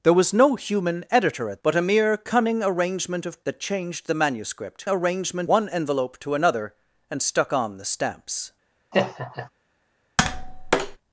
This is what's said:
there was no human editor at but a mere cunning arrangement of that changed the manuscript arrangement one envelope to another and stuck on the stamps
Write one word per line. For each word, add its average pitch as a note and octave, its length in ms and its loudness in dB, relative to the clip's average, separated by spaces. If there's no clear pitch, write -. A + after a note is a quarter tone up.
there E3 100 8
was F3+ 200 4
no B3+ 220 6
human F3 560 -4
editor F3 380 2
at G2 140 -8
but D3+ 140 2
a F3 60 4
mere G#3+ 340 2
cunning A3+ 460 0
arrangement F3+ 600 -2
of E3 200 -8
that - 160 -6
changed F3 460 -6
the D#3+ 80 0
manuscript A#2 720 -4
arrangement F3+ 640 -2
one G3+ 240 2
envelope C#3 500 -2
to C#3+ 140 -4
another C3+ 400 0
and C#3 120 -6
stuck - 320 0
on A2 240 -2
the G2 80 -16
stamps - 640 -6